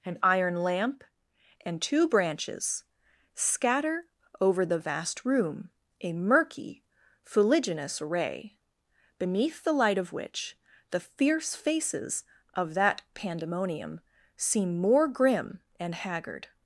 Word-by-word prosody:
An 180 -2 -8
iron 185 -1 +5
lamp 180 +10 -1 0.6
and 170 -1 -6
two 300 - +3
branches 175 - 0 0.5
scatter 305 +7 +2 0.3
over 190 -1 +4
the 170 -1 0
vast 155 - -4
room 210 - 0 0.3
a 180 - -4
murky, 260 - +2 0.4
fuliginous 205 - +2
ray, 175 +7 -4 0.6
beneath 205 - -1
the 320 - +2
light 220 -8 +4
of 180 -2 -5
which - - -7 0.3
the 180 - -1
fierce 300 - 0
faces 310 +1 -1 0.3
of 180 -4 -2
that 200 +2 +3
Pandemonium 165 - -5 0.4
seem 180 -5 +1
more 255 - +6
grim 255 -7 +2 0.2
and 175 -1 -5
haggard. 170 -2 -7
190 Hz, 110 wpm, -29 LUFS, 175-260 Hz, 0.6 s, more